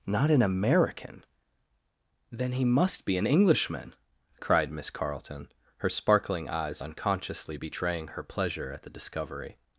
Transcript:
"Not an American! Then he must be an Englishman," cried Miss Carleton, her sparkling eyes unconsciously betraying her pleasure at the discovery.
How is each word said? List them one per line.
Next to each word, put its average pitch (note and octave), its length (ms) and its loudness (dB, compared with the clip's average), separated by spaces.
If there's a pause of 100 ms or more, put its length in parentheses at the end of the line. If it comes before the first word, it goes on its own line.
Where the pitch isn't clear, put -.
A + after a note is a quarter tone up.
"Not A#2+ 240 2
an C#3 100 6
American! G#2 800 2 (1080)
Then B2+ 220 -2
he B2+ 120 0
must C3+ 400 4
be F#2 120 0
an F#2+ 100 0
Englishman," C#3+ 680 2 (460)
cried D#2+ 320 4
Miss D2+ 180 -4
Carleton, C#2+ 640 -6 (260)
her F#2+ 120 -2
sparkling F#2+ 600 2
eyes D#2 320 -2
unconsciously D#2+ 760 -4
betraying D#2+ 540 -4
her - 140 -10
pleasure D#2+ 500 -4
at D2 120 -12
the - 80 -14
discovery. D2 680 -6 (220)